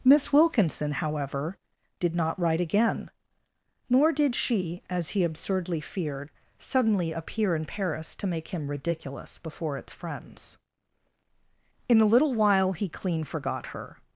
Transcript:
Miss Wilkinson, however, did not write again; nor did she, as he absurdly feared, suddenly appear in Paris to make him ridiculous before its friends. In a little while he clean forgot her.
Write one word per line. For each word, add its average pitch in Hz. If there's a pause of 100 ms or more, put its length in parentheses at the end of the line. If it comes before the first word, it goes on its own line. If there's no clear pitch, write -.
Miss 277
Wilkinson, 190
however, 147 (420)
did 165
not 160
write 170
again; 175 (800)
nor 277
did 285
she, 180
as 175
he 196
absurdly 170
feared, 147 (260)
suddenly 208
appear 185
in 156
Paris 160
to -
make 165
him 151
ridiculous 143
before 156
its -
friends. - (1300)
In 226
a 220
little 254
while 202
he 190
clean 165
forgot 135
her. - (140)